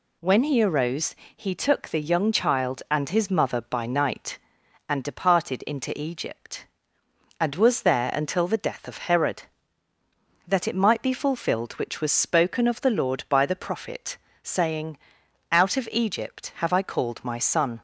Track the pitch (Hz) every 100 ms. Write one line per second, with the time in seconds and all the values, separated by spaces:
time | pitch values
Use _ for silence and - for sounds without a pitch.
0 | _ _ 170 208 294 254 208 151 123 139
1 | - - - _ 196 180 - - - 160
2 | 151 175 214 - 175 131 127 131 - 151
3 | 139 208 196 185 135 123 - 120 117 135
4 | 143 - - - _ _ _ _ - 143
5 | 131 - 185 175 - 127 - 143 - -
6 | 156 170 - - - - - _ _ _
7 | _ _ _ _ 156 151 226 240 185 127
8 | 123 - 151 185 175 185 139 - - -
9 | - 175 143 98 - _ _ _ _ _
10 | _ _ _ _ - 185 - 190 196 233
11 | 262 254 277 262 - 113 117 - - -
12 | 151 - - 170 170 - 240 233 262 202
13 | 131 131 - 135 139 185 - - - -
14 | - - _ _ - - 165 156 160 151
15 | _ _ _ _ _ 170 185 269 233 240
16 | 226 - 107 - - - 165 180 190 -
17 | 120 113 127 117 - 165 135 117